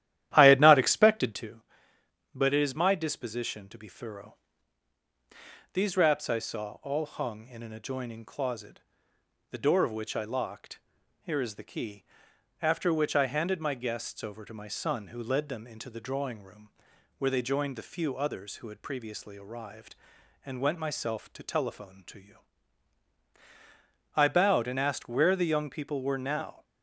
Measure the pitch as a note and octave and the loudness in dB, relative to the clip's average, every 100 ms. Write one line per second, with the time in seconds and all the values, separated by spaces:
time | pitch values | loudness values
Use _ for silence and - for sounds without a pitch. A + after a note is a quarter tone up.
0 | _ _ _ - C#3 C3 D#3 C#3 B2+ - | _ _ _ 10 10 12 10 10 6 6
1 | G#3+ G#3+ A#2 - G#2+ A2+ _ _ _ _ | 6 6 -4 -4 -12 -14 _ _ _ _
2 | _ _ _ C3 C3+ C#3+ C#3+ C3 F3+ F#3 | _ _ _ 0 2 4 0 2 2 2
3 | D#3 - A2+ A#2 A#2 G#2+ G2 - G#2 - | -2 -4 -6 -4 -6 -8 -12 -14 -16 -10
4 | A#2 G2+ G2+ - _ _ _ _ _ _ | -10 -10 -14 -20 _ _ _ _ _ _
5 | _ _ _ - - - _ F#3 G3+ F#3 | _ _ _ -20 -20 -20 _ -2 0 4
6 | D#3+ D3+ - A#2 - G#2+ G#2 - C#3+ D3 | 4 4 0 -2 -2 -6 -6 -8 -4 -4
7 | D3+ - C3 G#2+ B2 A#2+ A2+ A2 - C3 | -4 -4 -4 -6 -14 -12 -10 -10 -6 -6
8 | B2 A2+ A2+ - C3 A2+ G#2 - _ _ | -6 -10 -12 -6 -4 -4 -10 -20 _ _
9 | _ _ _ _ _ A#2 C3+ F#3 C#3 A2 | _ _ _ _ _ -2 2 4 2 -2
10 | G#2+ B2 G#2+ C3 G#2 G2+ - - _ _ | -4 -4 -2 -2 -4 -8 -16 -18 _ _
11 | _ _ - D3 A#2+ G#2 G2+ E3 A2+ G#2 | _ _ -6 -2 -2 -6 -10 -6 -6 -8
12 | _ - - _ _ _ D#3 D#3+ F3+ D#3+ | _ -20 -20 _ _ _ -2 0 0 2
13 | D3+ D3 C3 D3 F3 F3+ D#3 C3 A#2+ A#2 | 2 2 2 0 -2 -2 -2 -2 -4 -4
14 | - - G#2+ G#2 G#2 A2 G#2 - E3 B2 | -8 -8 -8 -8 -12 -12 -10 -6 -4 -4
15 | G2 A#2+ A#2 C3+ D3 A#2+ A#2+ A2+ B2 A2 | -6 -10 -2 -2 -2 -10 -10 -14 -12 -10
16 | A2+ C3+ C#3 A2+ G2 G#2 G#2+ _ _ _ | -6 -4 -4 -8 -14 -20 -20 _ _ _
17 | _ _ C3+ C3 B2 C#3 C#3+ A#2 - - | _ _ 0 0 0 0 0 -6 -10 -4
18 | D#3 B2+ C#3+ G#2 G2+ - A2+ G#2 - C3 | -4 -2 -4 -4 -10 -12 -12 -12 -8 -8
19 | A2 G#2+ - G2+ G2+ A#2 G#2+ A2 - - | -8 -10 -12 -14 -12 -12 -12 -14 -18 -20
20 | - - _ _ - B2+ C#3 E3+ D#3 - | -20 -20 _ _ -10 0 0 0 -6 -4
21 | A#2+ A2 - - - D#3+ B2+ - G2 F#2+ | -4 -4 -8 -16 -4 -2 -2 -6 -16 -16
22 | F#2 G#2 G2 - _ _ _ _ _ _ | -18 -20 -20 -20 _ _ _ _ _ _
23 | _ _ _ _ - - - - _ _ | _ _ _ _ -20 -20 -20 -20 _ _
24 | _ - D3 E3+ G3+ D3 A#2 C3 C#3+ - | _ 2 4 4 4 2 2 -2 -2 -4
25 | - B2 E3 F#3+ E3+ D3+ D3+ - C#3 C#3+ | -4 2 4 4 0 0 -2 -8 -6 -4
26 | C3 C3+ C3 D3 - - _ _ | -2 -2 -2 -4 -6 -14 _ _